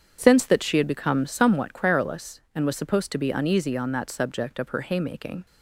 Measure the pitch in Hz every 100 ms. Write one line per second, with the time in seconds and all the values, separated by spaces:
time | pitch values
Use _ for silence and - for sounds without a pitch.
0 | _ - 254 254 - 165 - 156 147 143
1 | 156 139 135 - 247 160 - - 185 165
2 | 98 160 - - _ 160 143 - 156 202
3 | - 143 135 123 151 196 151 127 127 131
4 | - - 127 - 120 - 127 143 143 180
5 | 151 - - 180 - _